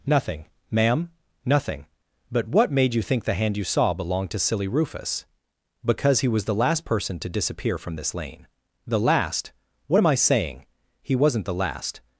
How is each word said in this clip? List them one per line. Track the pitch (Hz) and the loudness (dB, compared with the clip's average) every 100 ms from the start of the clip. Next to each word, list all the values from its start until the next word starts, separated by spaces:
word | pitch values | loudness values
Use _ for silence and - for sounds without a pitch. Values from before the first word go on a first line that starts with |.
"Nothing, | - 147 - 78 - _ _ | 2 0 0 -8 -12 _ _
ma'am, | 110 113 135 170 _ _ _ | 2 4 2 -2 _ _ _
nothing. | 123 139 - 71 - _ _ _ _ | 0 0 0 -8 -12 _ _ _ _
But | 120 110 | -2 2
what | 156 240 | 2 4
made | 135 131 | 4 2
you | 117 | 2
think | 101 131 - | 0 -2 0
the | |
hand | 95 110 101 | -2 0 -2
you | |
saw | 95 - 113 | -2 0 2
belonged | 90 85 92 95 | 0 -2 -2 -2
to | 101 | -4
Silly | - 104 98 | -2 -2 -2
Rufus?" | 127 156 - - - - _ _ _ _ _ | -2 -2 -6 -8 -10 -12 _ _ _ _ _
"Because | 117 113 143 131 | -2 2 4 4
he | 131 | 2
was | 110 95 | 0 0
the | 104 | 0
last | 127 160 - | 2 0 0
person | 107 - 87 | -2 -2 -6
to | 95 | -4
disappear | 101 - - 120 87 | -4 -4 -4 -2 -2
from | - 82 | -4 -6
this | - | -6
lane. | 90 73 - - _ _ _ - | -6 -8 -12 -20 _ _ _ -4
The | 110 | 0
last | 117 156 82 - - _ _ _ - | 2 2 0 -6 -10 _ _ _ 0
what | 185 | 4
am | 180 | 4
I | 135 | 2
saying? | - 123 78 65 - _ _ _ | 2 2 0 -8 -18 _ _ _
He | - | -2
wasn't | 131 147 117 90 | 2 4 2 -2
the | |
last. | 92 90 67 - - _ | -2 -2 -4 -10 -12 _